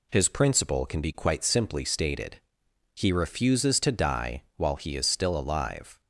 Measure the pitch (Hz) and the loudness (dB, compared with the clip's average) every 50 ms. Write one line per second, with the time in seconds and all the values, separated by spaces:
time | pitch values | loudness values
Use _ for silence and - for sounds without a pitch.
0 | _ _ - 131 - - - - 143 139 131 - - - 71 65 65 - - 80 | _ _ 2 2 2 2 2 2 2 4 4 2 0 0 -2 -2 -2 -2 -4 -2
1 | 76 80 - - - 85 80 - - - - 123 110 - 78 71 67 - - - | -2 -2 -4 0 0 0 0 2 0 0 2 0 0 0 -4 -6 -4 -4 -2 0
2 | 85 76 71 - - - - - _ _ _ _ _ _ _ _ _ _ _ - | 0 -2 -2 -4 -8 -10 -12 -18 _ _ _ _ _ _ _ _ _ _ _ 0
3 | - 98 90 87 85 - - - 120 127 131 123 139 139 127 - - 156 120 92 | 2 2 4 2 0 -2 -2 0 2 2 2 4 2 2 0 2 0 0 0 2
4 | 85 71 67 60 58 60 60 67 _ _ _ - 85 73 71 - - 78 69 67 | 0 0 0 -2 -4 -6 -8 -8 _ _ _ -2 0 0 0 -2 -6 -6 -4 -2
5 | 64 - - _ 95 90 87 76 65 67 78 78 65 53 50 - - - - _ | -2 -2 0 _ 0 0 0 -2 -2 -2 -2 -2 -2 -4 -6 -10 -14 -18 -20 _
6 | _ | _